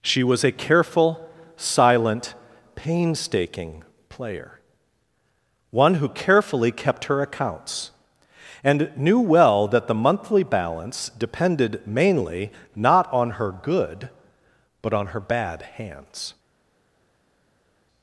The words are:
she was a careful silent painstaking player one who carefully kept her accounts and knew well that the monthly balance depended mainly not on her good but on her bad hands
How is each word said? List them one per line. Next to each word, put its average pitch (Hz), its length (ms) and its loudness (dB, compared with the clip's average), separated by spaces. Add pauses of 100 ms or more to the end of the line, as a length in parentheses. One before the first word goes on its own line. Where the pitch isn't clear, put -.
she - 220 0
was 123 200 2
a 135 80 4
careful 165 680 0 (340)
silent 120 760 2 (420)
painstaking 98 1080 -4 (260)
player 107 500 -12 (1080)
one 143 260 4
who 143 140 -2
carefully 156 640 2
kept - 340 -4
her 139 160 -2
accounts - 720 -8 (720)
and 143 340 2
knew 165 220 4
well 156 480 6
that 113 200 2
the 113 80 0
monthly 190 480 2
balance 87 760 -4
depended 120 680 -2
mainly 104 680 0 (240)
not 143 380 2
on 120 180 0
her 101 200 -4
good 104 580 -4 (720)
but 110 120 -2
on 104 140 -2
her 113 120 -10
bad 98 420 -4
hands - 720 -16 (1700)